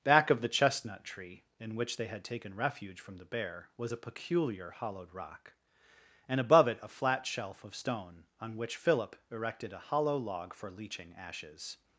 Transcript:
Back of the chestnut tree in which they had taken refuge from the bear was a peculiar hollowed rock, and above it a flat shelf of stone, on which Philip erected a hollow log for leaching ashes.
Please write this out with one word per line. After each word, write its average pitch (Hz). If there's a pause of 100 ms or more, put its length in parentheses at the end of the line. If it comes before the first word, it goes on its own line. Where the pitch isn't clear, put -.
Back 147
of 120
the 117
chestnut 117
tree 92 (160)
in 110
which 117
they 113
had 104
taken 107
refuge 104
from 95
the 90
bear 87 (100)
was 120
a 117
peculiar 117
hollowed 92
rock, 82 (760)
and 131
above 131
it 110
a 104
flat 131
shelf 104
of 101
stone, 90 (160)
on 113
which 113
Philip 123 (120)
erected 113
a 95
hollow 147
log 98
for 98
leaching 92
ashes. 85 (220)